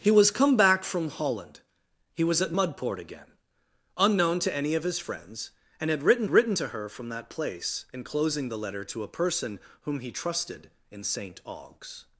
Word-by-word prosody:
He 210 - +4
was 210 -1 +9
come 270 +4 +5
back 190 -2 +7
from 165 -5 -2
Holland; - - -5 0.6
he 165 - +1
was 170 +1 +3
at 185 -1 -1
Mudport 185 -6 -1
again, - - -15 0.6
unknown 180 -3 +4
to 175 - 0
any 145 +2 -1
of 160 +1 -1
his 180 -1 0
friends, 110 - -8 0.3
and 160 0 0
had 150 -2 -1
written 230 +3 +5
written 225 -4 +5
to 170 - 0
her 105 0 -7
from 120 +3 -11
that 115 0 -8
place, 125 - -4
enclosing 150 +2 -2
the 110 -2 -6
letter 100 -1 -6
to 110 +1 -6
a - - -13
person 170 - -1 0.2
whom 145 -2 -4
he 125 0 -8
trusted 170 +5 -4 0.2
in - - -14
Saint - - -4
Ogg's. - - -13
165 Hz, 185 wpm, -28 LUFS, 125-190 Hz, 0.6 s, was